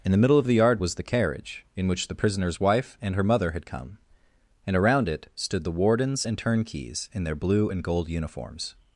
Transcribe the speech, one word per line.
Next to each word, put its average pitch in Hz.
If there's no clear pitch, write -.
In 95
the 95
middle 131
of 127
the 123
yard 110
was 87
the -
carriage 82
in 92
which 92
the 87
prisoner's 98
wife 104
and 98
her 98
mother 101
had 85
come, 64
and 95
around 107
it -
stood 85
the 85
wardens 120
and 113
turnkeys 110
in 92
their 78
blue 98
and 90
gold 85
uniforms. 78